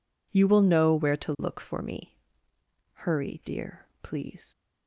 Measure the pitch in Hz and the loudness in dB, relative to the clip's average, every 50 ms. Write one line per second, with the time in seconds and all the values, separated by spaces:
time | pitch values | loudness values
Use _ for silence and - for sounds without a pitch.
0 | _ _ _ _ _ _ - 190 196 190 208 208 202 190 175 160 160 160 160 151 | _ _ _ _ _ _ 2 2 4 6 6 6 6 6 4 4 4 4 2 2
1 | 156 147 143 147 - - 147 - 147 - - - - - - - - - - - | 2 0 -2 -2 -4 -6 -6 -4 -4 -6 -6 -8 -12 -8 -8 -6 -6 -6 -8 -10
2 | - _ _ _ _ _ _ _ _ _ _ _ _ _ _ _ _ _ _ _ | -12 _ _ _ _ _ _ _ _ _ _ _ _ _ _ _ _ _ _ _
3 | - 180 160 147 139 - - - _ - - - - - - - - _ _ _ | -4 -4 -2 -2 -4 -6 -10 -12 _ -8 -8 -8 -8 -10 -14 -18 -20 _ _ _
4 | - - - 143 - - - - - - - _ _ _ _ _ _ | -14 -10 -8 -8 -8 -10 -14 -18 -20 -20 -20 _ _ _ _ _ _